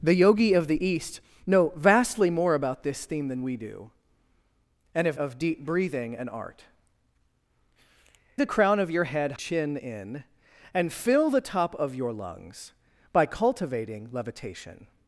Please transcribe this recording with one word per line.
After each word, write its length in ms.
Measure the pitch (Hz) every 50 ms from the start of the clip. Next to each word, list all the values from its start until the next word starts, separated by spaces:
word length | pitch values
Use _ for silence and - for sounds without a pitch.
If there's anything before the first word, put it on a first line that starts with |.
| -
The 120 | 160 175
Yogi 380 | 180 180 202 214 208 233 214 185
of 140 | 175 160
the 160 | 147 156 151 180
East 380 | 185 180 156 - - - - _ _ _ _ -
know 280 | 180 190 190 170 147 -
vastly 560 | 156 147 196 208 240 247 - - 220 202 175
more 240 | 170 165 175 180 156
about 260 | 143 139 131 127 -
this 240 | - 143 135 - -
theme 220 | - 165 151 143
than 160 | 135 131 127 127
we 120 | 131 127
do, 360 | 110 110 104 104 95 98 110 _ _ _ _ _ _ _ _ _ _ _ _ _ _ _ _ _ _ _ _ _
and 100 | 165 170
have 140 | 165 143
of 260 | 135 147 139 123 127
deep 260 | 165 170 165 160 143
breathing 500 | 143 165 180 190 175 135 127 120 117 117
an 120 | 117 127
art. 380 | 123 104 113 104 - - - - _ _ _ _ _ _ _ _ _ _ _ _ _ _ _ _ _ _ _ _ _ _ _ _ _ _ _ _ _ _ _ _ _ _
The 100 | - 285
crown 320 | 277 - 226 208 196 208
of 140 | 208 190 165
your 140 | 160 170 175
head 280 | 127 139 151 147 143 127
chin 420 | - - - 170 165 156 147 147
in, 480 | 139 - 127 113 104 95 101 123 147 - _ _ _ _ _ _ _ - - -
and 200 | 185 175 165 -
fill 360 | - - 233 254 294 311 311
the 120 | 269 262
top 340 | 247 - - 185 170 170 -
of 200 | - 151 139 127
your 180 | 131 127 120 113
lungs 600 | 107 98 90 85 92 92 87 - - - - _ _ _ _ _ _ _ _
by 140 | - 175 156
cultivating 840 | 151 - - 214 247 262 - 190 139 127 117 110 107 110 104 107 117 123
levitation. 760 | 123 110 120 - - - 107 87 - - 87 85 - 101 _ _ _ _